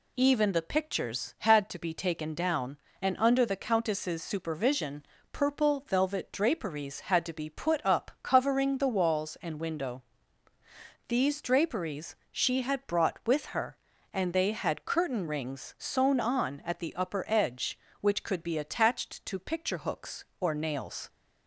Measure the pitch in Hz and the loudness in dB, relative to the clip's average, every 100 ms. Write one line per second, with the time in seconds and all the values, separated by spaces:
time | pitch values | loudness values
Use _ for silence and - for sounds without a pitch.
0 | _ - 262 233 208 170 - 302 - - | _ 2 4 6 4 2 0 -2 -2 -4
1 | 120 120 - _ 220 220 - 175 170 156 | -4 -6 -10 _ 4 4 4 -8 -6 -4
2 | 185 170 156 156 180 156 127 147 _ _ | -4 -2 -4 -2 -2 0 -2 -8 _ _
3 | 190 - 226 247 233 196 - 226 226 202 | -2 2 4 4 2 0 0 0 0 -4
4 | - 165 - 196 - 156 233 294 147 147 | -4 -4 -4 -4 -4 0 0 0 -4 -8
5 | - _ _ - 285 285 302 285 - 185 | -14 _ _ -2 -2 4 2 2 0 0
6 | 190 190 - - 208 330 196 147 143 - | 2 0 -6 0 0 0 -4 -4 -6 -8
7 | - 180 170 160 156 - - 320 196 165 | 0 0 0 -6 -8 -4 0 0 2 2
8 | - - - 254 262 269 277 269 269 214 | 0 -16 4 4 4 0 0 0 0 2
9 | 170 156 156 - 170 151 165 156 131 127 | 2 2 -2 -8 -8 -4 -4 -4 -6 -6
10 | _ _ _ _ _ _ _ - - _ | _ _ _ _ _ _ _ -20 -20 _
11 | - 240 277 285 - 254 320 208 165 143 | -2 2 2 0 2 2 2 -2 -4 -6
12 | 170 - _ - - 262 247 277 - 175 | -10 -18 _ -4 0 0 0 -4 0 2
13 | 160 - - 294 - 165 127 - _ _ | 2 2 0 0 0 -6 -6 -12 _ _
14 | _ 185 185 180 185 214 180 151 - 330 | _ -2 0 2 0 0 -2 -2 -2 0
15 | 359 240 165 151 127 135 - - - - | 0 -2 -2 -4 -4 -8 -12 -12 -4 2
16 | 269 269 220 269 139 139 - - 170 170 | 2 2 2 0 -2 -4 -6 -4 -4 -4
17 | 185 196 - 220 151 127 - - _ _ | -4 -4 0 0 0 -2 -8 -8 _ _
18 | 202 202 - 180 175 156 151 - 226 247 | 0 0 -2 -4 -2 -4 -4 2 2 2
19 | - - - 185 - 330 - 170 156 - | -10 -12 -8 -8 -4 -4 -4 -4 -4 -6
20 | - - - _ 175 151 156 147 92 - | -10 -14 -16 _ -2 0 -2 -4 -6 -10
21 | - _ _ _ | -14 _ _ _